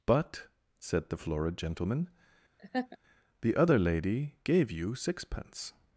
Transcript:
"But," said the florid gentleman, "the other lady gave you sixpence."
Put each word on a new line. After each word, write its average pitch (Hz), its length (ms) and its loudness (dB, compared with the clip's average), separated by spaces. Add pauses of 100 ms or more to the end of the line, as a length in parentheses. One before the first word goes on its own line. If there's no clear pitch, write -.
"But," - 400 2 (320)
said - 320 -2
the 82 60 -4
florid 80 420 -2
gentleman, 90 500 -2 (1300)
"the 113 140 2
other 160 220 6
lady 95 640 0
gave 147 300 2
you 87 240 -4
sixpence." - 800 -8 (220)